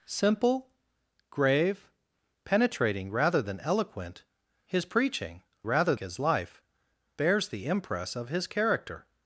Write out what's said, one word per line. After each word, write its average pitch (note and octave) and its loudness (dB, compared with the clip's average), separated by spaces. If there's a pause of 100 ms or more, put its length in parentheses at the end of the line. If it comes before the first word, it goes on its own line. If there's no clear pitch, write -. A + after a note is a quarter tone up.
Simple, A#3+ 2 (600)
grave, D3 2 (520)
penetrating A2 2
rather D3 2
than G2 -6
eloquent, C#3+ -4 (420)
his F3+ -2
preaching, F#2+ -4 (220)
rather C#3+ 2
his F#2 -10
life, C3+ -2 (540)
bears F#3 0
the G2+ -6
impress G#2+ -2
of A#2+ -6
his E3+ -4
character. G#3 -2 (200)